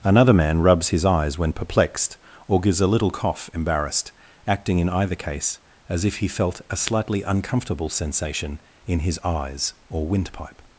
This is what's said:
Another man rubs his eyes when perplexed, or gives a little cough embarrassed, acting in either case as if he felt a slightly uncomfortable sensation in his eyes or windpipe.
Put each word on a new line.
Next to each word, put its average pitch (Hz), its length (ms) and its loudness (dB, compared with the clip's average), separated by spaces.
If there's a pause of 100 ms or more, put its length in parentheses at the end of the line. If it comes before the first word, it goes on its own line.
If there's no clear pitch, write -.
Another 117 300 8
man 80 280 4
rubs 85 280 6
his 82 160 2
eyes 78 320 2
when 80 160 0
perplexed, - 640 -2 (300)
or 95 120 2
gives 92 220 2
a 95 60 4
little 104 240 2
cough - 420 -6
embarrassed, 78 580 -2 (360)
acting 98 320 0
in 87 100 2
either 90 260 0
case - 440 -8 (280)
as 87 180 -2
if 101 120 -2
he 104 100 -2
felt 90 420 -2
a 101 80 -6
slightly 110 440 -2
uncomfortable 95 680 -4
sensation 76 720 -6 (240)
in 87 140 0
his 80 240 -2
eyes 71 500 -4 (160)
or 80 180 -4
windpipe. 92 540 -4 (160)